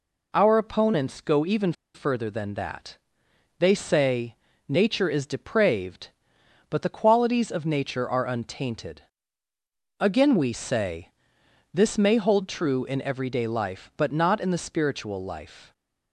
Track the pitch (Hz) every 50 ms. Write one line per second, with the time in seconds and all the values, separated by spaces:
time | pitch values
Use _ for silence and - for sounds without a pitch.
0 | _ _ _ _ _ _ - 165 196 214 220 220 214 - - 214 220 220 185 151
1 | 135 127 - - _ - 151 147 156 180 214 220 202 175 151 _ _ _ _ -
2 | - 147 131 117 117 110 101 113 104 104 101 104 95 80 - - _ - - _
3 | _ _ _ _ _ _ _ _ _ _ _ _ 170 185 208 - - - 180 151
4 | 139 131 127 120 120 117 _ _ _ _ _ _ _ - 139 165 208 220 - -
5 | 202 160 135 151 135 _ - 127 _ - - 226 208 180 120 98 90 92 - -
6 | - - _ _ _ _ _ _ _ _ _ _ _ _ - 147 - 180 - -
7 | - 214 226 240 240 233 240 240 226 - - 175 139 160 151 143 135 - - 127
8 | 123 - 123 127 123 - 127 120 113 - - - 143 123 113 - - 85 76 -
9 | _ _ _ _ _ _ _ _ _ _ _ _ _ _ _ _ _ _ _ _
10 | 185 208 185 247 269 294 262 180 139 123 110 - - - 135 113 104 92 82 82
11 | 92 _ _ _ _ _ _ _ _ _ _ _ _ _ - 156 208 220 - -
12 | 202 202 220 240 180 214 202 202 196 - - - 170 143 131 127 120 120 135 135
13 | - 139 131 127 131 127 120 123 117 110 117 117 104 95 95 - - - _ -
14 | 156 123 135 156 165 175 208 214 - 185 180 165 - - - 170 151 143 127 -
15 | - 107 101 95 95 95 85 78 76 - - - - - _ _ _ _ _ _
16 | _ _